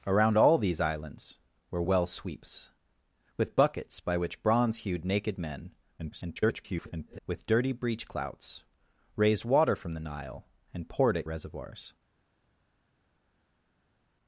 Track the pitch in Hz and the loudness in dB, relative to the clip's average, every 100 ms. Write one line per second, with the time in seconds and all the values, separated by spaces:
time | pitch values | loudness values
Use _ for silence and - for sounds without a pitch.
0 | - 101 110 104 131 160 101 82 82 78 | 4 4 6 6 6 6 2 2 0 -2
1 | 76 - - - _ _ _ 87 85 92 | -8 -12 -14 -16 _ _ _ -2 2 2
2 | 87 - 95 76 - - - _ _ _ | 2 -4 -8 -8 -8 -8 -10 _ _ _
3 | _ _ _ - 110 - 147 - - - | _ _ _ -4 0 4 2 0 -8 -8
4 | - 87 87 - 107 120 120 110 101 87 | -2 -2 -2 -2 2 2 2 -2 -4 -2
5 | 87 101 107 95 80 69 90 _ _ - | 0 0 -2 -4 -6 -8 -12 _ _ -10
6 | 82 - 87 - 110 - - 85 - 82 | -10 -8 -10 0 0 0 -6 -6 -4 -10
7 | - - - 85 - 113 131 123 120 113 | -10 -12 -8 -8 2 2 2 -2 -4 -4
8 | - 76 69 - - - _ _ _ _ | -6 -6 -6 -8 -10 -10 _ _ _ _
9 | _ - 107 107 117 139 151 101 85 80 | _ 2 4 4 2 4 4 0 -2 -6
10 | 80 73 67 - - _ _ 87 85 - | -6 -8 -8 -12 -16 _ _ -10 -6 2
11 | 131 85 78 80 78 78 62 - - _ | 2 2 -2 -6 -8 -10 -12 -14 -18 _
12 | _ _ _ _ _ _ _ _ _ _ | _ _ _ _ _ _ _ _ _ _
13 | _ _ _ _ _ _ _ _ _ _ | _ _ _ _ _ _ _ _ _ _
14 | _ _ | _ _